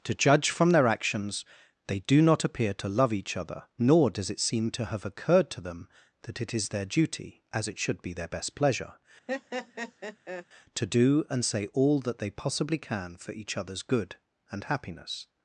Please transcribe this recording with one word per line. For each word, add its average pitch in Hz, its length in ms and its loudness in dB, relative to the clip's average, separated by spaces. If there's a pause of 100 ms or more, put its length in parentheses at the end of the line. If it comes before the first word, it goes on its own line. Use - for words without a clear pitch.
To 110 100 -2
judge 143 340 4
from 170 220 4
their 151 160 6
actions 104 580 -2 (420)
they 101 120 -2
do 139 220 6
not 160 220 6
appear 117 320 -2
to - 140 -6
love 113 220 2
each 101 240 -4
other, 87 300 -8 (120)
nor 135 320 6
does 92 200 -4
it 107 100 -6
seem 113 320 -2
to 117 140 -6
have 101 200 -8
occurred 165 460 2
to - 100 -12
them 87 280 -12 (340)
that - 160 -12
it 113 140 -6
is 110 160 -2
their 101 160 -4
duty, 98 680 -2
as 107 160 -2
it 104 100 -8
should - 240 -4
be 90 120 -8
their 85 140 -8
best - 280 -8
pleasure, 127 420 0 (1800)
to 113 120 -2
do 127 420 2
and 123 160 -2
say 104 220 -2
all 143 340 2
that 123 180 -6
they 104 120 -4
possibly 147 480 -4
can 90 380 -8
for - 160 -12
each - 240 -10
other's 95 260 -8
good 107 320 -2 (360)
and 101 140 -8
happiness. - 600 -8 (180)